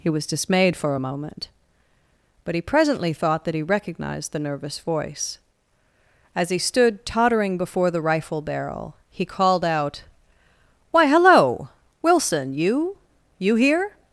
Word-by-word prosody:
He 170 - -2
was 155 -2 -2
dismayed 185 +3 +2
for 145 -2 -3
a 130 -1 -4
moment, 140 +3 -9 1.0
but - - -6
he 170 - -1
presently 275 - +1
thought 160 +1 -2
that 170 -2 -4
he 155 - -3
recognized 160 - -4
the 160 - -6
nervous 145 0 -7
voice. 155 -3 -5 1.0
As 175 0 -1
he 180 - 0
stood 235 +3 +2
tottering 225 -5 +1
before 180 0 -1
the 170 -1 -3
rifle 160 0 -2
barrel, 70 - -8 0.2
he 190 - -5
called 185 0 +1
out: 150 -3 -2 0.9
"Why, 330 -1 +7
hello, 345 +5 +6 0.3
Wilson, 180 - +2
you 260 - -1 0.4
you 205 +4 +2
here?" 315 - +2
175 Hz, 140 wpm, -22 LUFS, 155-230 Hz, 1.0 s, Why